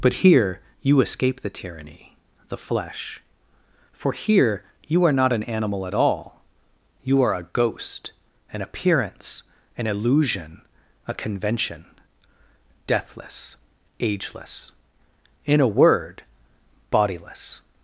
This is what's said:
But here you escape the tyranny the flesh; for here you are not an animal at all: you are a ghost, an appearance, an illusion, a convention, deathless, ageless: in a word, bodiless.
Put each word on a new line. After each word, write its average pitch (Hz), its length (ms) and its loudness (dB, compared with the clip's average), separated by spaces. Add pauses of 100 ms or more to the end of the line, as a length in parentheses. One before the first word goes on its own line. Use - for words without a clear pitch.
But 127 120 4
here 117 500 4 (200)
you 135 200 2
escape - 400 -2
the 101 80 -6
tyranny 80 680 -14 (300)
the - 100 -8
flesh; - 640 -8 (680)
for - 220 -2
here 131 500 2 (240)
you 175 160 2
are 156 80 4
not 131 200 2
an 107 120 0
animal 104 420 -2
at 92 80 -4
all: 107 480 0 (640)
you 135 180 2
are 107 140 2
a 90 80 -8
ghost, - 680 -4 (400)
an 107 100 -6
appearance, - 840 -2 (340)
an 113 80 -4
illusion, 107 760 0 (440)
a 110 80 -6
convention, 101 720 -6 (1000)
deathless, - 680 -4 (440)
ageless: - 720 -6 (760)
in 151 140 4
a 131 80 4
word, 104 560 4 (680)
bodiless. 101 720 -2 (220)